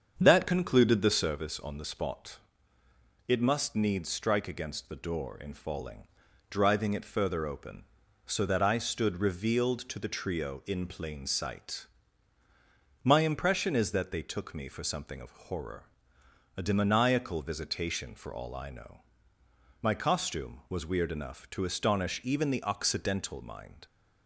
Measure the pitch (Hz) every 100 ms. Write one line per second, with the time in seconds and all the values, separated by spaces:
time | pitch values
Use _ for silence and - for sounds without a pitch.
0 | _ - 185 175 - 180 180 127 117 110
1 | 104 - 82 73 78 - 73 73 76 -
2 | 78 - - - _ _ _ _ _ _
3 | _ _ - 123 120 139 - 110 104 95
4 | 80 - - 104 98 82 78 - - 73
5 | 85 82 65 50 73 69 - 73 62 53
6 | - _ _ _ _ 98 101 104 107 101
7 | - - 98 85 76 67 - 50 - _
8 | _ _ - - 95 92 98 117 - -
9 | 110 87 101 90 110 117 123 123 - 107
10 | 104 - 101 82 71 67 - 92 90 -
11 | 80 73 67 - 67 50 - - - _
12 | _ _ _ _ _ _ _ _ _ _
13 | 123 151 160 151 180 190 196 135 98 98
14 | 90 85 - - 92 76 67 - 78 78
15 | - 67 60 - - 87 60 53 - _
16 | _ _ _ _ _ - 92 101 101 107
17 | 123 127 123 82 71 76 76 - 85 -
18 | 62 - - 53 62 65 69 60 52 -
19 | _ _ _ _ _ _ _ _ 110 101
20 | 147 175 - 80 62 - _ 90 78 92
21 | 82 76 69 - - - 92 - 117 101
22 | 90 - 123 143 151 127 104 101 - 104
23 | 101 98 - 69 58 52 50 50 - _
24 | _ _